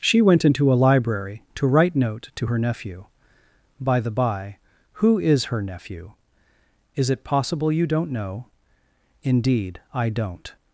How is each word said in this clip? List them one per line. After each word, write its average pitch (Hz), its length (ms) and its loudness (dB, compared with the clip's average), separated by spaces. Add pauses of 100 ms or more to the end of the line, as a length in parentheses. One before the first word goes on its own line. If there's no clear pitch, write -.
"She - 180 2
went 185 220 6
into 139 300 4
a - 20 4
library 117 680 0 (120)
to 139 120 -2
write 160 280 2
note 117 400 -4
to 123 120 -4
her 117 120 -2
nephew. 107 460 -6 (760)
By 127 200 2
the 113 100 -2
by, 104 460 -2 (380)
who 220 260 2
is 151 260 2
her 110 160 -4
nephew?" 90 520 -10 (800)
"Is 131 140 0
it 131 120 -2
possible 143 480 -2
you 165 160 0
don't 156 240 -2
know?" 107 360 -8 (760)
"Indeed, 120 580 0 (100)
I 117 160 -2
don't." 101 460 -6 (200)